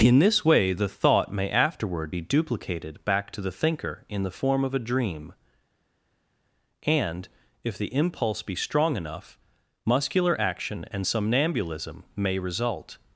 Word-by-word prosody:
In 120 +3 +9
this 210 +7 +6
way 100 - +6
the 100 +2 -1
thought - - +3
may 100 -1 -2
afterward 105 - +1
be 90 +2 -4
duplicated 90 - -2
back 100 0 0
to 105 - -7
the 95 - -3
thinker 155 - -2
in 100 -2 -3
the 95 - -2
form 135 +8 0
of 135 - -4
a 130 -4 -1
dream, 95 -11 -2 1.5
and, 95 - 0 0.3
if - - -4
the - - -5
impulse 140 -8 0
be 95 - -6
strong 150 - +1
enough, 80 -6 -8 0.5
muscular 145 - +2
action - - -2
and 95 -1 -4
somnambulism 110 - 0
may 95 -2 0
result. 95 +5 -3
110 Hz, 145 wpm, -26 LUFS, 95-140 Hz, 1.5 s, In